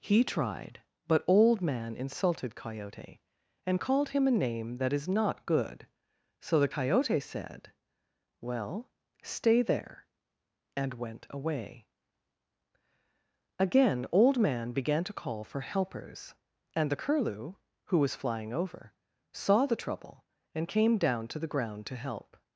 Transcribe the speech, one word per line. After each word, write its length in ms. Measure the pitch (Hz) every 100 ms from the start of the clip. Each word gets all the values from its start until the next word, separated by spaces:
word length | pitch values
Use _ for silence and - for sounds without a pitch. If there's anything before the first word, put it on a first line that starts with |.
He 220 | - 208
tried 580 | 247 - 117 85 - - _ _ -
but 180 | 160 -
Old 340 | 196 226 220
man 360 | 170 123 113 117
insulted 580 | 135 - 185 165 123
Coyote. 680 | - 113 110 101 - - 80 _ _ _ _
and 160 | - 185
called 280 | - 269 285
him 180 | 285 269
a 100 | 233
name 400 | 127 117 113 123
that 160 | 131
is 160 | 143 151
not 360 | 202 208 -
good, 400 | - 156 113 - - _ _ _ _ _
so 180 | - 160
the 100 | 143
Coyote 520 | - 131 196 277 165
said, 520 | - 120 - - - _ _ _ _ _ _ _
'Well, 500 | 120 120 107 180 - _ _ _
stay 400 | - - 226 233
there,' 440 | 233 147 - - _ _ _ _ _ _ _ -
and 160 | 135
went 340 | 120 117 113 -
away. 580 | 143 147 143 98 113 _ _ _ _ _ _ _ _ _ _ _ _ _ _ _ _ _ -
"Again 480 | 185 262 247 123 123
Old 260 | 185 247 262
man 340 | 180 123 117
began 300 | 123 131 151
to 120 | 175 -
call 280 | 143 110
for 180 | 110 139
helpers, 720 | 131 196 185 - - - - - _ _ _ -
and 160 | 151
the 100 | 139
Curlew, 540 | - 311 160 104 135 190 _ _
who 140 | - 170
was 200 | 139 -
flying 340 | 127 113 110
over, 400 | 127 185 - - _ _ _ _
saw 320 | - - 208
the 180 | 277 151
trouble, 420 | - 101 - - _ _ _
and 140 | 160 170
came 300 | 214 220 220
down 300 | 151 117 113
to 100 | 151
the 140 | 151
ground 340 | 143 113 107 107
to 100 | 127
help. 400 | 131 110 - - _